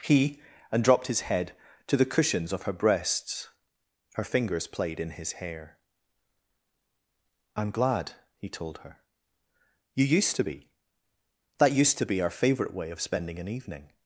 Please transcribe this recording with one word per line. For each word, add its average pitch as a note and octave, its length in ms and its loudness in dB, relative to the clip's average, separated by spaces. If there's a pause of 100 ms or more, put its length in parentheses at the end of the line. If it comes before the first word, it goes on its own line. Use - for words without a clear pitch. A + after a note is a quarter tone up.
He C#3+ 360 4 (320)
and A#2 120 2
dropped B2+ 240 6
his A#2+ 140 -2
head F2+ 300 -2 (360)
to C#3 100 2
the B2+ 80 6
cushions G2 480 0
of F#2 100 -6
her G2+ 100 -4
breasts. - 760 0 (680)
Her A2 80 -2
fingers G2+ 440 -2
played E2 320 -4
in E2 120 -6
his E2 220 -10
hair. D#2+ 440 -12 (1800)
"I'm G#2+ 160 -2
glad," A2 420 0 (240)
he G2 120 -10
told D#2+ 300 -10
her. - 220 -20 (920)
"You C3+ 120 4
used D#3+ 320 2
to B2+ 60 0
be. D#2+ 280 -4 (880)
That C#3+ 160 6
used C#3 260 4
to B2 60 0
be G2 160 0
our F2 100 0
favorite B2 440 0
way E2+ 160 -6
of E2+ 100 -10
spending E2+ 380 -4
an F2 100 -8
evening." E2 420 -10 (140)